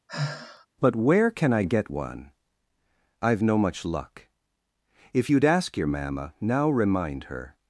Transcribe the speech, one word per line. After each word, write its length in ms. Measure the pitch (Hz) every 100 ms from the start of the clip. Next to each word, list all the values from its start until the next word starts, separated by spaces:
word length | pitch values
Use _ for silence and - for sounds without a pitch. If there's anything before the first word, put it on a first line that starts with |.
| _ - 147 - - - _ _
But 140 | 131
where 340 | 117 120 185 226
can 220 | 226 147
I 120 | 113
get 280 | 92 110 -
one? 420 | 71 65 62 71 _ _ _ _ _ _ _ _ _
I've 200 | 110 110
no 160 | 110 107
much 260 | 98 -
luck. 440 | 87 80 - - _ _ _ _ _ _ _ _ _
If 180 | 127 117
you'd 160 | 143 147
ask 320 | 180 - -
your 100 | 78
mamma, 460 | 71 71 69 71 _
now 280 | 104 131 151
remind 560 | 135 101 95 82 69 -
her. 300 | 64 65 _